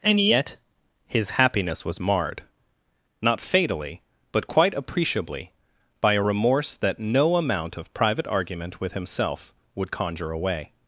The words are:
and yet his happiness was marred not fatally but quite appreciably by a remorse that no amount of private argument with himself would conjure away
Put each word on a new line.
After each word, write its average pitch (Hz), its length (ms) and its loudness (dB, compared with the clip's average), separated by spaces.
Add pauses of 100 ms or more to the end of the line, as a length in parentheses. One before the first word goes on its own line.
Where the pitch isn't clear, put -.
and 208 160 4
yet 139 380 2 (480)
his 113 260 0
happiness 98 540 2
was 87 140 -4
marred 90 440 0 (760)
not 117 180 2
fatally 82 600 -2 (300)
but 107 160 0
quite 185 260 4
appreciably 104 760 -4 (480)
by 104 140 4
a 101 100 2
remorse 110 560 2
that 98 220 -2
no 135 360 2
amount 104 420 -2
of - 160 -12
private 110 340 0
argument 90 520 -4
with 92 140 -4
himself 87 600 -4 (220)
would 95 160 -4
conjure 82 400 -4
away 82 400 -4 (160)